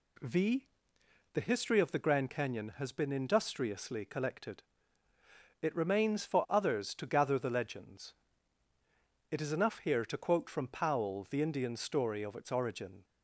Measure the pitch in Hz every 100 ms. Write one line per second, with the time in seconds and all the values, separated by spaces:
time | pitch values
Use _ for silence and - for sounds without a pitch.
0 | _ - 135 175 202 262 _ _ _ _
1 | _ _ _ - - 240 - 220 170 151
2 | 160 143 131 - 139 117 107 - 139 -
3 | 143 139 131 214 - - 120 98 - 117
4 | 101 139 131 - - 95 _ _ _ _
5 | _ _ _ - - _ 160 170 165 202
6 | 220 214 - 185 - 202 190 110 98 -
7 | 135 147 139 135 127 120 110 104 - 95
8 | - _ _ _ _ _ _ _ _ _
9 | _ _ _ 151 151 156 214 - - 127
10 | 110 143 - 170 - - 131 - 160 135
11 | 101 98 98 143 156 143 123 117 - 151
12 | 117 104 104 104 - 127 123 - 95 92
13 | _ _